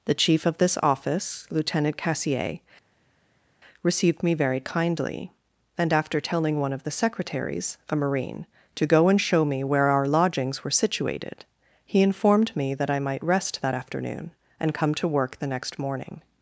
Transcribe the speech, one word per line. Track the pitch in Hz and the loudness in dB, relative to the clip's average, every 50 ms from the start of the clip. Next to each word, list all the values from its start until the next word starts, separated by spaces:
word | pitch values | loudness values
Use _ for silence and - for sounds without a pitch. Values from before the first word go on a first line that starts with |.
| _ | _
The | - 147 | 0 0
chief | - - - 160 160 - | 2 4 4 4 4 2
of | 170 160 | 0 2
this | - 180 180 - - | 2 2 2 2 2
office, | - 151 135 - - 139 147 196 - - - - - _ | 2 2 2 2 0 -2 -2 -2 -4 -8 -12 -14 -12 _
Lieutenant | 160 156 156 - - 160 147 151 151 | -4 -2 -2 0 0 0 0 0 -2
Cassier, | - - 170 151 - - 160 135 120 87 - - - _ _ - - _ _ _ _ _ _ _ _ _ _ _ _ _ _ _ _ - - _ _ | -2 -4 -4 -4 -2 -2 -2 -2 -2 -2 -4 -6 -10 _ _ -20 -20 _ _ _ _ _ _ _ _ _ _ _ _ _ _ _ _ -20 -20 _ _
received | - 175 - - - 170 160 - | -2 -2 0 2 2 2 2 2
me | - 170 170 | 0 0 0
very | 151 143 131 131 131 | 2 2 0 0 -2
kindly; | 131 - - 170 170 170 170 160 131 - - - - - _ _ _ _ _ _ _ _ _ - | -4 -4 -2 0 0 0 0 -2 -4 -4 -6 -8 -12 -14 _ _ _ _ _ _ _ _ _ -4
and, | 170 160 160 | 0 2 2
after | 156 156 - - 151 | 0 0 0 -4 -4
telling | - - 175 165 160 156 151 147 | -2 -2 -2 0 0 0 0 0
one | 143 135 135 | -2 -2 -4
of | 135 _ | -4 _
the | 151 | -8
secretaries, | - - - 226 226 - 175 - - 131 - - - 175 185 - - _ _ - | -4 -2 -2 -2 -2 -4 -8 -6 -4 -6 -4 -4 -6 -6 -6 -8 -10 _ _ -4
a | - | -2
marine, | 151 143 139 139 135 127 - - - 160 _ _ _ _ _ _ | -2 0 0 0 -2 -4 -4 -8 -10 -12 _ _ _ _ _ _
to | - 156 | -4 2
go | 147 170 160 165 185 | 4 6 6 8 6
and | 196 202 | 4 4
show | - - 185 165 156 | 2 2 2 2 2
me | 147 139 131 135 | 2 0 -2 -2
where | 135 143 143 139 139 | 0 2 4 4 4
our | 139 139 139 | 4 4 2
lodgings | 139 147 160 175 185 - 143 127 131 135 - | 4 4 4 4 2 2 -2 -4 -4 -4 -6
were | - 143 - - | -6 -4 0 0
situated, | - 208 - - 139 113 71 - - - - _ - _ _ _ _ _ _ _ _ | 0 0 0 -2 -2 -4 -4 -6 -8 -10 -12 _ -20 _ _ _ _ _ _ _ _
he | _ - 196 | _ 4 4
informed | 196 196 190 - - 208 208 208 220 220 - | 4 4 2 4 4 6 6 6 4 2 0
me | 156 139 135 139 | -2 -2 -2 -2
that | 139 143 143 | -2 0 0
I | 143 139 | 0 0
might | 139 139 135 - - | 0 -2 -4 -4 0
rest | 165 180 190 - - - - | 0 0 0 0 -4 -8 -4
that | - 135 131 | -2 -2 -2
afternoon, | 127 - _ - 131 127 123 113 - 160 170 _ _ _ _ _ _ | -2 -6 _ -8 -6 -6 -6 -6 -8 -10 -12 _ _ _ _ _ _
and | - 156 151 | -2 -2 0
come | - 160 147 151 | 0 0 0 0
to | - - | 0 -2
work | 170 147 143 131 127 - | 0 0 0 0 -2 -4
the | _ 151 | _ -6
next | 139 131 127 - - - - | -4 -4 -6 -6 -10 -8 -8
morning. | 143 135 135 131 - - - 156 _ _ _ _ | -6 -6 -6 -8 -8 -12 -14 -16 _ _ _ _